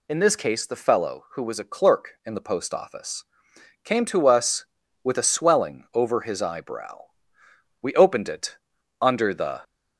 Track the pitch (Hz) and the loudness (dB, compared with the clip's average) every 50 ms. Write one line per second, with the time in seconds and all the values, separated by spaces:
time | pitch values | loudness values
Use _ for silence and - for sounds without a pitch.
0 | _ - 151 160 196 208 202 - - 120 110 117 - - 123 - - - 120 95 | _ -6 -2 2 2 2 2 0 -2 -4 -4 -4 -6 -10 -12 -2 2 2 2 2
1 | 82 69 64 67 _ _ - - 123 113 113 104 101 _ - - 190 190 - - | 0 -4 -8 -12 _ _ -10 -8 -8 -6 -8 -8 -10 _ -4 2 4 4 4 4
2 | - - - _ _ 113 110 98 _ - 101 87 - - - 78 78 - - - | 0 -20 -20 _ _ -10 -10 -10 _ -6 -6 -6 -4 -6 -8 -8 -8 -12 -18 -16
3 | - - - - _ _ _ _ _ _ _ - - _ _ _ _ - 214 240 | -14 -12 -12 -14 _ _ _ _ _ _ _ -20 -20 _ _ _ _ -4 -2 -2
4 | 240 233 - 185 147 131 123 120 - - - - - _ _ _ _ _ _ _ | -2 -2 -2 4 6 6 6 6 2 0 -4 -4 -8 _ _ _ _ _ _ _
5 | _ 127 123 127 113 - - - 160 170 160 135 92 76 71 64 60 _ _ 117 | _ -2 -2 0 0 0 -2 2 4 4 4 4 0 -4 -8 -16 -20 _ _ -2
6 | 123 110 120 110 - 117 101 90 98 87 85 82 78 - 62 - - - - - | 0 0 -2 -4 -4 -6 -6 -4 -4 -6 -6 -8 -12 -12 -12 -12 -12 -14 -16 -20
7 | - _ _ _ _ _ _ _ _ _ _ _ _ _ _ _ - 135 - - | -20 _ _ _ _ _ _ _ _ _ _ _ _ _ _ _ -8 0 6 6
8 | 185 - - 113 98 87 78 - - - - _ _ _ _ _ _ _ _ _ | 6 6 6 -4 -4 -6 -8 -10 -10 -12 -12 _ _ _ _ _ _ _ _ _
9 | 123 127 127 113 113 101 92 76 82 69 65 62 - _ _ _ _ _ _ | 0 0 2 2 0 -2 0 -2 -4 -6 -6 -10 -14 _ _ _ _ _ _